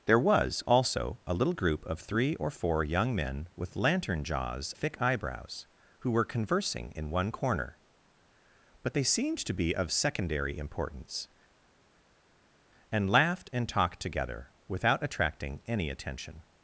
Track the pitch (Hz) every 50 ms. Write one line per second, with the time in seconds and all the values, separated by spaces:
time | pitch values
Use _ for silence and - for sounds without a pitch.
0 | _ - 110 120 139 196 214 147 - 65 - - - - 120 127 127 - - -
1 | 60 62 - - _ - 90 87 - 170 180 - 95 85 76 - - - 82 -
2 | - - 101 113 123 143 - - - - - - - 85 80 78 78 73 80 90
3 | 107 127 127 92 73 65 67 69 85 - _ - 90 87 - 92 107 139 175 190
4 | 175 - 90 78 71 - 78 67 64 60 60 67 69 - - - - 151 - -
5 | 123 123 131 113 - 65 62 58 - - - - - _ _ _ _ _ _ _
6 | - 127 110 117 110 - - 117 107 - 170 196 202 - - 60 58 58 - -
7 | 78 73 78 90 92 104 - - - 131 110 76 60 - - - _ _ _ _
8 | _ _ _ _ _ _ _ _ _ _ _ _ _ _ - - - 123 - 147
9 | 131 - - - 262 302 320 - - - 98 90 87 82 - 95 90 78 - -
10 | - 147 - - 98 82 76 71 69 71 71 - 73 71 - - 76 - 71 65
11 | 65 - - - - _ _ _ _ _ _ _ _ _ _ _ _ _ _ _
12 | _ _ _ _ _ _ _ _ _ _ _ _ _ _ _ - - _ - 107
13 | 101 95 104 127 151 170 180 - - - - 123 120 - - 110 90 85 - -
14 | - 87 78 76 65 62 58 57 65 - _ _ _ - 98 92 - 113 131 -
15 | 156 139 - - 92 76 - - - 69 71 76 _ - 117 104 85 71 67 -
16 | - - 65 - - - 82 80 - _ _ _